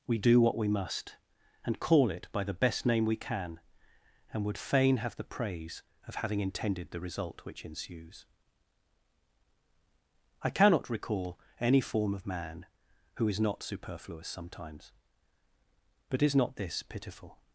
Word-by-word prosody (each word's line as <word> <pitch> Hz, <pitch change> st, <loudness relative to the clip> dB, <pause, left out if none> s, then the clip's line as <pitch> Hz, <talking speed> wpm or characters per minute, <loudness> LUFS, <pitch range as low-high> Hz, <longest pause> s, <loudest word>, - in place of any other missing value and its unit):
We 120 Hz, -3 st, +2 dB
do 120 Hz, +3 st, +7 dB
what 115 Hz, -1 st, +4 dB
we 110 Hz, -2 st, 0 dB
must, 100 Hz, -4 st, -2 dB, 0.5 s
and 115 Hz, -, -2 dB
call 145 Hz, -7 st, +6 dB
it -, -, -7 dB
by 100 Hz, -, -1 dB
the 100 Hz, 0 st, -4 dB
best 120 Hz, +7 st, +1 dB
name 115 Hz, -2 st, +4 dB
we 110 Hz, 0 st, +2 dB
can, 90 Hz, -10 st, -5 dB, 0.7 s
and 110 Hz, -, -2 dB
would 105 Hz, -, -3 dB
fain 135 Hz, -1 st, +4 dB
have 120 Hz, +1 st, -4 dB
the -, -, -7 dB
praise 85 Hz, -8 st, -6 dB, 0.2 s
of -, -, -10 dB
having 105 Hz, -1 st, -2 dB
intended 95 Hz, -2 st, -3 dB
the 85 Hz, -, -6 dB
result 90 Hz, 0 st, -6 dB
which -, -, -11 dB
ensues. 80 Hz, +1 st, -10 dB, 2.2 s
I -, -, 0 dB
cannot 195 Hz, -9 st, +6 dB
recall 100 Hz, -6 st, -3 dB, 0.2 s
any 125 Hz, +3 st, +6 dB
form 105 Hz, -4 st, 0 dB
of 100 Hz, -1 st, -8 dB
man 85 Hz, -2 st, -6 dB, 0.5 s
who 110 Hz, -, +1 dB
is 105 Hz, 0 st, -1 dB
not 105 Hz, -2 st, 0 dB
superfluous 85 Hz, +2 st, -8 dB
sometimes. 85 Hz, -3 st, -10 dB, 1.2 s
But 130 Hz, -, -1 dB
is 145 Hz, -1 st, +4 dB
not 130 Hz, -1 st, +3 dB
this 90 Hz, -6 st, -4 dB
pitiful? -, -, -12 dB
105 Hz, 150 wpm, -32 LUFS, 90-120 Hz, 2.2 s, do